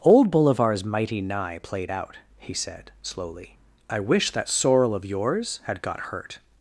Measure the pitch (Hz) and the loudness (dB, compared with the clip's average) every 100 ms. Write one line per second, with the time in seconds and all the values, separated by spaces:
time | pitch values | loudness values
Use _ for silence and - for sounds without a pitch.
0 | 160 240 226 160 151 127 113 104 104 107 | 8 8 8 6 4 4 2 0 -2 -2
1 | 110 110 95 101 90 85 - 98 90 95 | -2 -4 -4 -6 -8 -10 -10 -8 -6 -8
2 | - - _ _ - 92 - 85 - _ | -8 -14 _ _ -12 -8 -8 -12 -20 _
3 | - - 87 87 98 _ _ _ - 110 | -12 -10 -10 -12 -18 _ _ _ -8 -6
4 | 101 196 - - - - 135 131 123 101 | 0 0 2 -4 -4 0 4 4 4 0
5 | 98 98 110 196 233 - - 104 98 87 | -6 -4 -2 -4 -6 -10 -8 -6 -6 -8
6 | - 90 - - _ _ | -10 -12 -12 -20 _ _